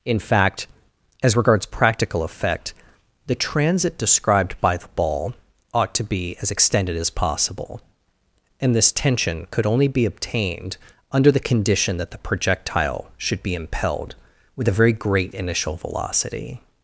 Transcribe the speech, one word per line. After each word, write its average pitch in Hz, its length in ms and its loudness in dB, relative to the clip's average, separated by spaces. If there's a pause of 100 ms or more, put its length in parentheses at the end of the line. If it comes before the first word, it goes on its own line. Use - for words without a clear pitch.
In 117 140 0
fact, 98 480 2 (560)
as 117 140 4
regards 110 280 4
practical 113 580 0
effect, - 500 -4 (540)
the 127 80 0
transit 160 640 0
described 98 640 2
by 90 160 2
the - 180 -12
ball 80 400 -2 (380)
ought 113 200 0
to 110 100 -4
be 90 380 -4
as - 80 -4
extended 90 460 0
as 82 140 -2
possible, - 720 -4 (800)
and 127 160 4
this 107 160 2
tension 90 580 -2
could 110 160 -2
only 127 220 4
be 131 180 2
obtained 98 720 -4 (340)
under 139 200 6
the 135 80 2
condition 101 580 2
that 87 140 -6
the - 60 -14
projectile - 1000 -2
should - 260 -4
be 90 120 -4
impelled 80 600 -6 (400)
with 123 120 0
a 101 100 2
very 117 160 6
great 98 400 0
initial 87 420 -4
velocity. - 840 -6 (220)